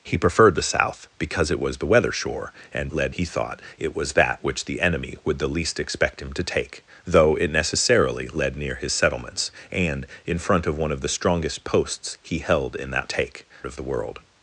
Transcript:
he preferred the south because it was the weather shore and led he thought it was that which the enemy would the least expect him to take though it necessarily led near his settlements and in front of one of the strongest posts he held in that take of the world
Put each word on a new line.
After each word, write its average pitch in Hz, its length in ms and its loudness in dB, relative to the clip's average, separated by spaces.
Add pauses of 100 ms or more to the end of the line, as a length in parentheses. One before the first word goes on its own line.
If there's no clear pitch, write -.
he - 140 -2
preferred 101 380 6
the 71 80 0
south - 440 0 (120)
because 78 320 -2
it 69 80 0
was 67 180 -2
the - 80 -4
weather 90 260 4
shore - 420 -6 (200)
and 71 160 -4
led 67 280 -2
he 73 160 -2
thought - 360 -4 (160)
it - 180 -4
was 73 180 -4
that 64 300 2
which 69 220 -4
the 69 160 -4
enemy 76 420 0
would 73 160 -2
the 71 80 0
least 80 320 -4
expect - 420 -2
him 69 120 -10
to - 100 -4
take - 420 -6 (200)
though 78 300 6
it 82 160 0
necessarily 76 800 2
led 69 280 -2
near 69 180 -6
his - 180 -6
settlements 64 580 -2 (200)
and 71 340 -2 (200)
in 85 140 0
front 85 280 2
of 76 100 0
one 78 140 0
of 69 100 -2
the 69 80 -2
strongest 85 540 0
posts - 580 -2
he 82 180 -4
held 69 360 0
in 67 160 -8
that 64 200 -4
take - 420 -6 (180)
of 64 100 -10
the 67 60 -10
world 64 380 -4 (220)